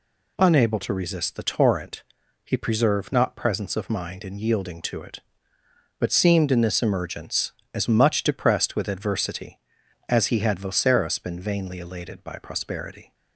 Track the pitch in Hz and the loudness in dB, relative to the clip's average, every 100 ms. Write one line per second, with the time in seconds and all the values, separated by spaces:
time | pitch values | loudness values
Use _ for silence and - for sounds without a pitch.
0 | _ _ _ - 185 156 117 104 - 95 | _ _ _ 2 6 8 6 2 -2 -2
1 | 87 92 - - - - 135 85 82 - | -2 -4 -6 -6 -6 4 4 4 -4 -14
2 | _ _ _ _ _ 131 - 110 113 101 | _ _ _ _ _ -4 -2 0 2 2
3 | - 127 123 - 117 98 101 - - 104 | 0 0 0 0 -2 -2 -4 -6 -4 -6
4 | 87 95 98 98 110 110 95 85 - 85 | -4 -8 -10 -4 0 0 -2 -8 -8 -8
5 | 85 - _ _ _ _ _ _ _ _ | -10 -18 _ _ _ _ _ _ _ _
6 | 113 - 175 170 147 123 113 - 113 95 | 0 4 6 6 4 4 2 2 0 0
7 | 90 85 78 - - _ _ 104 - 110 | -4 -8 -6 -6 -6 _ _ -6 2 4
8 | 143 - - - 127 101 - - 98 98 | 4 4 -2 2 2 2 0 -2 -4 -4
9 | 104 98 - - - - _ _ _ _ | -2 -2 -4 -8 -12 -14 _ _ _ _
10 | - 120 - 110 107 92 95 - 131 127 | 0 2 2 0 0 -2 -4 0 2 2
11 | 80 - 92 87 98 101 95 90 87 90 | 2 -4 -6 -6 -4 -4 -4 -8 -8 -10
12 | 87 - 80 78 - - - 85 90 - | -10 -12 -12 -14 -10 -10 -6 -8 -8 -14
13 | - _ _ | -20 _ _